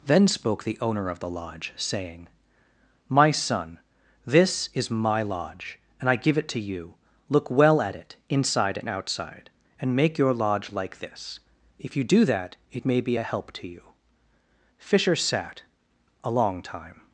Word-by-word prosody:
Then 170 +8 +7
spoke 120 - -1
the 110 -1 -4
owner 105 -5 -2
of 90 0 -7
the 90 - -7
lodge 85 -2 -9
saying, 85 -2 -5 0.8
"My 145 +3 +7
son, 115 - -2 0.5
this 180 +2 +4
is 130 -3 -2
my 110 -1 0
lodge, 100 -2 -8 0.2
and 130 - -1
I 130 - +6
give 155 +6 +2
it 155 - -5
to 120 - -3
you. 95 -5 -9 0.3
Look 145 -1 +2
well 150 +3 +7
at - - -4
it - - -17
inside 140 -3 +1
and - - -8
outside; - - -6 0.3
and 130 -1 -1
make 160 +4 +2
your 135 -2 +4
lodge 105 -3 -1
like 95 -2 -7
this. - - -11 0.4
If - - -12
you 140 - 0
do 195 - +6
that, 90 - -2 0.2
it 125 - -9
may 125 -1 +2
be 120 -1 -1
a 115 - -1
help - - -6
to - - -10
you." 85 -1 -18 0.9
Fisher 195 -4 +3
sat - - -2 0.6
a - - -3
long 105 -7 0
time - - -14
120 Hz, 170 wpm, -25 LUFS, 95-145 Hz, 0.9 s, Then